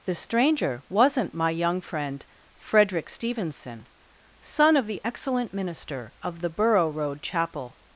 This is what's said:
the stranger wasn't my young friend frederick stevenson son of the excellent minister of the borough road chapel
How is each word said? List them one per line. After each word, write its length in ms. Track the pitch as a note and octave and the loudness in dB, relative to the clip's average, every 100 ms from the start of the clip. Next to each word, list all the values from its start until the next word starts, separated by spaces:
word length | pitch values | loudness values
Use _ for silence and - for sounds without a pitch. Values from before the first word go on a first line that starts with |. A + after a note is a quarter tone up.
the 100 | - | -4
stranger 640 | E3+ - A#3 C#4 D4+ D#3+ B2 - | -6 -2 2 2 2 0 -2 -2
wasn't 460 | F#3+ C4+ C#4 F#3+ | 2 4 4 -2
my 180 | E3 E3 | 0 0
young 300 | E3 E3+ F3+ | 2 0 -2
friend 440 | - D#3+ C#3+ C#3 - - _ | -4 -4 -4 -6 -12 -20 _
frederick 540 | _ - G#3+ G3+ F3+ - | _ 2 4 4 0 -6
stevenson 800 | - A#3 A#3+ E3+ - B2+ A#2 - _ _ _ _ _ | -6 -4 -2 -4 -4 -12 -12 -16 _ _ _ _ _
son 380 | - - D#4 D4+ | -8 4 6 6
of 100 | G#3+ | 2
the 140 | G#3 | -4
excellent 520 | A3+ - C4+ B3+ A#3 | -4 -6 -2 -2 -2
minister 580 | G3 F#3 D#3+ - C3+ A2 _ | -2 -4 -6 -6 -6 -8 _
of 180 | F3+ E3 | -6 -2
the 100 | E3+ | -4
borough 400 | E3 A3+ G#3 D#3+ | 2 4 4 4
road 320 | D#3 D3 C#3+ | 0 -2 -2
chapel 540 | - F3 E3 D3+ B2 - _ | -4 -2 -2 -4 -8 -12 _